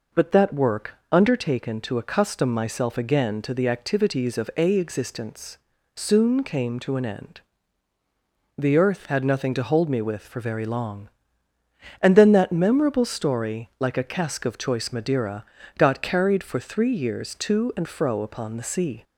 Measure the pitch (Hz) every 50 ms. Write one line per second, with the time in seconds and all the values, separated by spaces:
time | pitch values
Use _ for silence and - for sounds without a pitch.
0 | _ _ _ 165 160 - - 196 202 - - 143 139 120 104 107 _ - - _
1 | _ _ - 175 208 240 247 240 - 160 131 117 - 120 110 110 - - 127 120
2 | 113 - - 196 208 - - - 143 127 117 113 113 110 - - 127 120 - 127
3 | 120 120 143 147 127 107 107 107 107 - 123 127 123 123 120 - _ - - 202
4 | 214 202 - 135 127 123 - 120 113 - - - 165 180 208 196 175 160 - 135
5 | 120 - - - 117 110 - - - - - _ _ _ _ _ _ _ _ -
6 | - - 208 214 226 233 247 262 269 - - 139 123 120 120 117 - - 135 131
7 | 127 113 101 - - - - - _ _ _ _ _ _ _ _ _ _ _ _
8 | _ _ _ _ _ _ _ _ _ _ _ - 143 143 139 156 185 202 185 -
9 | - - 143 135 131 139 139 135 - 131 123 131 123 113 151 160 175 151 135 117
10 | 107 110 107 104 - - - 123 110 117 110 110 113 110 117 120 120 107 101 101
11 | 101 - _ _ _ _ _ _ _ _ _ _ _ _ _ _ - - - _
12 | - 190 190 214 214 214 208 196 185 - 180 165 180 202 247 285 302 294 277 254
13 | 240 - - - - 151 131 117 113 110 110 113 117 _ _ _ 131 127 - 131
14 | 127 - - 185 170 143 - - - 123 - - - - 123 113 - - - 117
15 | 104 131 135 131 113 98 101 107 - _ _ _ - - _ - 160 139 131 -
16 | - - - 180 185 196 202 190 - - - 117 - - - 214 226 254 254 180
17 | 131 117 104 104 110 - - _ - - 208 214 233 247 - - 170 - - -
18 | 160 131 110 104 107 - - - 113 110 110 113 120 - - 190 180 156 110 110
19 | _ _ _